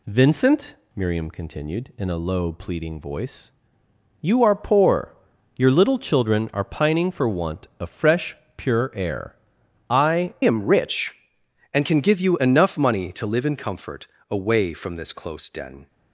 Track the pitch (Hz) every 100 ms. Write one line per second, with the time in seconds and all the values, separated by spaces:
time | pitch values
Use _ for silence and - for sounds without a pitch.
0 | - 107 135 165 262 294 - - _ -
1 | 90 85 80 - 80 76 73 95 127 -
2 | 95 85 85 92 85 80 - 85 80 78
3 | 71 73 123 - - _ _ _ _ _
4 | _ _ 156 247 226 202 - 202 180 90
5 | - _ _ _ _ - 131 139 208 269
6 | - 139 110 107 110 101 98 - 151 160
7 | 175 - 123 90 82 80 - _ 87 _
8 | 156 175 - - _ - 139 113 131 104
9 | 87 64 50 _ _ _ _ _ _ 127
10 | 151 170 180 - 247 113 101 202 - -
11 | - - _ _ _ _ _ 147 139 156
12 | 156 196 185 170 127 131 185 - 135 107
13 | 90 - 104 117 143 147 - 90 - 69
14 | - _ _ 101 95 113 92 78 92 85
15 | 80 - 85 78 - 78 67 69 71 _
16 | _